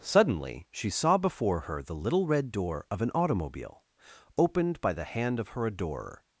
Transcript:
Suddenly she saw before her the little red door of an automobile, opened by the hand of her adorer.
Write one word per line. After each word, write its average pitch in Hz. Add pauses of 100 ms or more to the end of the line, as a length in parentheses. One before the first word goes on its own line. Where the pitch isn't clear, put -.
Suddenly 80
she -
saw 165
before 107
her 73
the 85
little 123
red 143
door 87
of 101
an 120
automobile, 80 (520)
opened 170
by 95
the 78
hand 120
of 107
her 117
adorer. 76 (160)